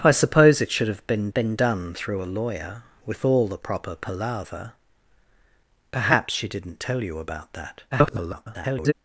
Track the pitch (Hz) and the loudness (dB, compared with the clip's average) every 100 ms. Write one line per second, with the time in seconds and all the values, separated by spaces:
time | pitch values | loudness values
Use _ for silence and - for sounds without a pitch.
0 | 160 139 143 156 151 143 113 - 110 98 | 6 6 4 8 8 8 0 0 -2 -2
1 | - 110 104 127 113 110 123 101 87 90 | -2 -2 0 0 -2 2 0 0 -6 -8
2 | - 101 92 98 117 92 80 110 - _ | -6 -4 -4 -4 -4 -6 -8 -12 -18 _
3 | - 104 135 131 107 95 - 95 - 82 | -8 -2 4 4 2 -2 -4 -6 -4 -8
4 | - 92 113 113 90 85 104 _ _ _ | -6 -4 -4 -4 -8 -10 -12 _ _ _
5 | _ _ _ _ _ _ _ _ _ 127 | _ _ _ _ _ _ _ _ _ -4
6 | 117 123 - - 107 101 90 - - 127 | 2 2 0 -6 -6 -8 -10 -10 -6 -4
7 | 101 80 80 78 - - 76 - - 127 | -4 -6 -8 -10 -12 -12 -12 -16 -8 2
8 | 95 101 85 85 - 101 87 135 139 - | 2 2 -8 -10 -12 -8 -6 -2 -2 0